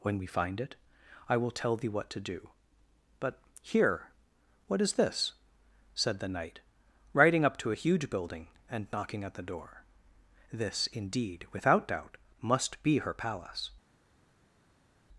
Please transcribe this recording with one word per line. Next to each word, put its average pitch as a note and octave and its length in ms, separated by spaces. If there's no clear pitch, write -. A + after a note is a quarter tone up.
"When G#2 160
we F#2+ 80
find F#2 340
it, B2+ 160
I A#2+ 80
will A#2+ 140
tell A#2 260
thee A2 120
what G#2 220
to - 80
do. G2 300
But, C3 200
here! C#3 500
What G2 140
is G#2 120
this?" - 400
said G2+ 260
the G2 80
Knight, F2 340
riding D#3+ 320
up C3+ 120
to A#2 140
a G#2+ 140
huge D#3+ 260
building, E2+ 380
and G#2+ 240
knocking G2+ 320
at F#2+ 100
the F#2 80
door. E2+ 400
"This A2 340
indeed, G2+ 640
without F3 380
doubt, - 280
must - 400
be D3 180
her F#2 140
palace." - 580